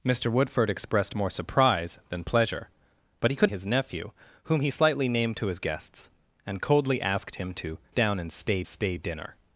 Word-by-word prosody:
Mister 125 -2 +2
Woodford 125 -2 +2
expressed 100 +1 0
more 100 -2 0
surprise 90 - +2
than 90 -1 -6
pleasure. 115 +4 +1 0.5
But 115 - +3
he 135 - -3
could 115 - +5
his 100 -1 -7
nephew, 130 +5 -1 0.3
whom 160 -2 +2
he 145 +1 +1
slightly 145 -2 +3
named 115 -2 +1
to 105 - -2
his 90 -2 -3
guests, 75 -4 -5 0.4
and 95 -1 -6
coldly 135 -3 +3
asked 100 +1 -1
him 90 -1 -6
to 80 -3 -7
down 105 -6 +2
and 85 -1 -7
stay 95 +3 0
stay 95 -1 -2
dinner. 85 -4 -7
105 Hz, 180 wpm, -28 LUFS, 90-130 Hz, 0.5 s, could